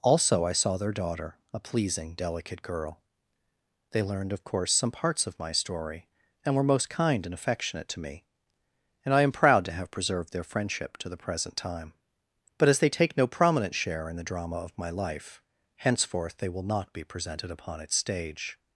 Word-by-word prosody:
Also 115 - +6
I 90 - -1
saw 95 0 +4
their 105 +2 -2
daughter, 85 -4 -5 0.2
a - - -6
pleasing 85 -7 -2
delicate 85 -2 -6
girl; 80 -3 -7 0.9
they 110 - +1
learned 95 -1 -4
of 100 - -7
course 90 - +1
some 125 - +6
parts 165 +7 0
of - - -9
my 80 0 -7
story, 80 -1 -2 0.4
and 140 - +1
were 135 - +4
most 135 -2 +4
kind 155 - +2
and 90 - -8
affectionate 80 - -3
to - - -5
me; - - -11 0.8
and 135 - +1
I 140 - +8
am 140 -1 +5
proud 105 -5 +7
to 95 - -5
have 90 +2 -7
preserved 90 -3 -2
their 90 -1 -4
friendship 105 +1 -4
to - - -8
the - - -12
present - - -4
time. 85 -3 -6 0.6
But 155 - +6
as 140 -1 +8
they 155 - +6
take 165 +1 +3
no 130 -3 +5
prominent 170 +3 +3
share 80 -4 -2
in 80 - -9
the 85 0 -7
drama 85 -1 -6
of 85 -1 -8
my 85 - -6
life, 95 +2 -7 0.3
henceforth 85 -1 +1
they 95 - -4
will 95 +1 -7
not 100 -1 -3
be - - -9
presented - - -7
upon - - -10
its - - -1
stage. 85 -6 -2
95 Hz, 195 wpm, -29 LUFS, 85-120 Hz, 0.9 s, I